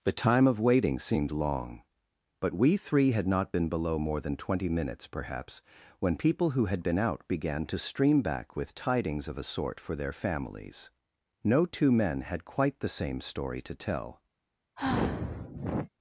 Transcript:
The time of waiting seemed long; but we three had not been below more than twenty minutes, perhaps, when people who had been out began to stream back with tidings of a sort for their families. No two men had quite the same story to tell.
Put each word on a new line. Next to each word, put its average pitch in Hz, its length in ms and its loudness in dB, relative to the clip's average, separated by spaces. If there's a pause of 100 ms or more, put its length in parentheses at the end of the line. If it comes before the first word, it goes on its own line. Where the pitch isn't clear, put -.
The - 200 0
time 123 240 6
of 117 120 2
waiting 107 380 4
seemed 73 340 0
long; 67 520 -2 (560)
but 90 160 -2
we 131 200 4
three 139 360 2
had 104 160 0
not 95 260 2
been 85 160 2
below 82 320 0
more 78 220 -2
than 71 160 -4
twenty 92 320 -2
minutes, 80 380 -2
perhaps, - 540 -8 (380)
when 87 160 2
people 165 360 2
who 123 160 2
had 95 140 -2
been 85 160 0
out 101 300 -2
began 78 380 -2
to 95 120 -4
stream 143 440 2
back 69 340 -4
with 71 200 -6
tidings 80 520 -2
of 69 100 -8
a 67 60 -6
sort - 340 -4
for 80 200 -6
their 71 160 -4
families. 52 760 -6 (540)
No 131 220 4
two 151 260 2
men 92 300 2
had 82 240 -6
quite 139 340 -2
the - 80 -4
same 69 320 -4
story 65 420 -6
to 69 140 -10
tell. 64 460 -6 (1800)